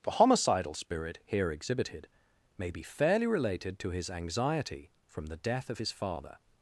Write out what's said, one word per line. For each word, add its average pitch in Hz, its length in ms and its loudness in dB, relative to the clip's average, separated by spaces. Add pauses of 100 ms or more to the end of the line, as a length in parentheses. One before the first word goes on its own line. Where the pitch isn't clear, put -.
The - 80 0
homicidal 98 600 6
spirit 82 520 -6
here 95 260 2
exhibited 80 560 -4 (480)
may 90 140 -4
be 82 120 -10
fairly 196 440 2
related 104 540 0
to 98 100 -4
his 87 200 -4
anxiety 87 800 -2 (160)
from - 200 -10
the 80 100 -8
death 123 320 -4
of 117 120 -8
his 110 120 -4
father. - 480 -6 (240)